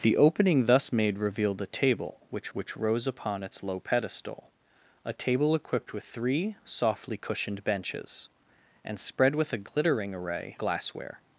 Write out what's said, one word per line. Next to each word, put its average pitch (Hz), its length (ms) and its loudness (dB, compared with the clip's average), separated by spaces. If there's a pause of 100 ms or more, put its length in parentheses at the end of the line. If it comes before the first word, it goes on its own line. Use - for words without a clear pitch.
The 113 160 4
opening 156 480 6
thus 123 260 4
made 107 280 2
revealed 101 420 0
a 98 60 -2
table 120 500 0 (140)
which - 220 -8
which - 240 -6
rose 113 300 0
upon 104 360 -4
its - 200 -10
low 95 160 -4
pedestal, - 680 -4 (560)
a 117 80 -4
table 143 420 2
equipped - 380 -2
with 104 100 -6
three 147 520 -2 (100)
softly - 540 -2
cushioned - 440 -4
benches - 640 -4 (540)
and 104 160 -8
spread - 360 2
with 151 180 0
a 110 60 -4
glittering 107 560 0
array 90 420 -6
glassware. - 600 -4 (200)